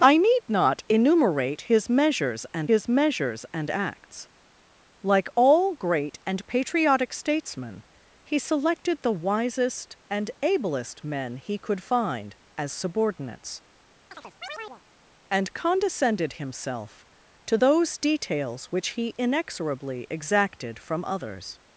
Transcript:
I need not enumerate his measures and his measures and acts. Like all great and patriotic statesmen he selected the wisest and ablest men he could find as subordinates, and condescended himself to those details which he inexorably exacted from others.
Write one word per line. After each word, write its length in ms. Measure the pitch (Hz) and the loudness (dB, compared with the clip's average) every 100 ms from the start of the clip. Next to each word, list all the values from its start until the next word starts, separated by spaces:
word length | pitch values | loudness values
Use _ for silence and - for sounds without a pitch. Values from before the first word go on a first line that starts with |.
I 140 | 269 311 | 8 8
need 240 | 403 494 - | 6 4 2
not 360 | 208 143 - - | 4 4 2 2
enumerate 800 | 220 247 339 233 143 127 151 - | 4 6 6 4 2 0 -4 2
his 180 | 220 - | 2 4
measures 600 | 247 302 - 139 113 - | 2 2 2 -2 -2 -8
and 160 | 165 151 | -6 2
his 180 | 220 - | 2 4
measures 600 | 247 302 - 131 110 - | 2 2 0 -4 -4 -8
and 160 | 165 151 | -6 -4
acts. 580 | 196 180 - - - - _ _ _ _ _ _ _ | -4 -4 -8 -20 -20 -20 _ _ _ _ _ _ _
Like 260 | 190 196 - | 2 2 2
all 400 | - 254 320 381 | 4 6 6 4
great 440 | 330 175 165 143 - - | -2 0 0 -2 -6 -6
and 200 | 190 - | -6 -2
patriotic 680 | 247 262 330 311 269 254 | -4 0 2 2 2 0
statesmen 680 | - - 302 - - 120 98 - _ _ _ | -4 -2 -2 -4 -12 -10 -12 -18 _ _ _
he 160 | - 294 | -4 -4
selected 640 | - 302 311 339 - 294 | 0 0 0 -2 -2 -2
the 200 | 240 185 | -2 -2
wisest 760 | 175 208 240 262 247 - - - _ | -2 0 -2 -2 -2 -4 -14 -20 _
and 200 | 208 208 - | -4 -4 -4
ablest 600 | 311 381 208 139 120 - | 0 0 0 -4 -6 -10
men 360 | 151 143 127 127 | -6 -6 -6 -8
he 180 | - 208 | -8 -8
could 260 | - 196 | -4 -6
find 540 | - 247 202 120 104 - _ - | 0 0 0 -4 -8 -18 _ -8
as 120 | 147 | -8
subordinates, 920 | - 180 196 220 - 131 - - - _ _ _ _ _ - - _ 359 605 440 226 _ _ _ _ _ | -6 -6 -2 -2 -2 -12 -12 -16 -16 _ _ _ _ _ -20 -18 _ -14 -12 -14 -18 _ _ _ _ _
and 220 | 196 190 | -2 -2
condescended 800 | - 330 370 392 - 254 208 156 | -2 0 2 0 0 0 0 -4
himself 720 | - 135 - - 123 104 - _ _ _ _ - | -4 -10 -8 -8 -8 -10 -16 _ _ _ _ -2
to 100 | |
those 440 | 220 254 320 339 - | 2 4 4 2 0
details 680 | 294 302 - 151 131 120 - | 0 0 -2 -4 -4 -8 -4
which 240 | 180 - | -4 -4
he 220 | - 233 - | -4 -6 -2
inexorably 880 | 247 285 330 - 156 135 139 127 - | 0 0 -4 -6 -4 -4 -6 -8 -6
exacted 720 | 160 147 208 202 - 120 113 | -8 0 2 2 -2 -10 -10
from 260 | - 165 | -6 -4
others. 540 | - 190 120 95 - - _ | -4 -6 -6 -10 -14 -18 _